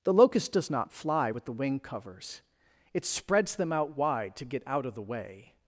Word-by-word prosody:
The 190 - +3
locust 240 +2 +7
does 190 -5 +1
not 140 - -2
fly 155 -6 0
with 115 +2 -7
the 125 - -7
wing 135 +3 -2
covers. 95 -8 -11 0.5
It - - -2
spreads 205 +1 +3
them 180 -5 -1
out 150 -1 -1
wide 150 +1 0
to 140 - -9
get 135 0 -6
out 140 0 -2
of 125 - -7
the 110 - -9
way. 105 -3 -10
145 Hz, 210 wpm, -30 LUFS, 120-175 Hz, 0.5 s, locust